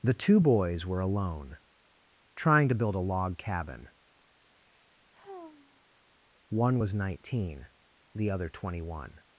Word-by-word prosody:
The 130 +1 +3
two 200 - +6
boys 95 - +3
were 95 0 -3
alone, 95 -8 -4 0.8
trying 150 -4 +5
to - - +3
build 110 -4 -1
a 95 - -2
log 95 -1 -2
cabin. 90 - -7 2.6
One 120 +3 +2
was 110 -4 -1
nineteen, 95 - -5 0.5
the 105 0 -2
other 90 -4 -4
twenty 85 0 -8
one. 80 -2 -12
95 Hz, 115 wpm, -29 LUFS, 90-115 Hz, 2.6 s, two